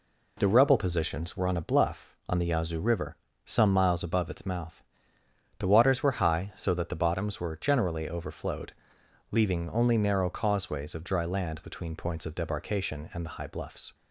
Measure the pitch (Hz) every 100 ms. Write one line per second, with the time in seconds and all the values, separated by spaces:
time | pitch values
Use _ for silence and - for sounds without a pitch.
0 | _ _ _ - 98 113 139 135 90 85
1 | 80 76 82 - 92 87 82 139 117 -
2 | - _ - 90 85 82 80 82 104 107
3 | 73 - _ _ - - 104 95 92 85
4 | 85 92 85 - - 90 82 - _ _
5 | _ _ _ _ _ _ 95 104 131 131
6 | 143 - 87 82 98 - - 87 82 82
7 | 85 90 104 - 87 80 - 143 92 82
8 | 78 85 78 - 95 78 - - _ _
9 | _ _ _ 113 104 85 85 95 120 117
10 | 104 98 90 - 107 101 - 71 73 82
11 | 87 92 85 98 87 78 - - 85 80
12 | 90 82 - 78 80 76 - 104 - 76
13 | 76 87 80 - 73 - 69 - - _
14 | _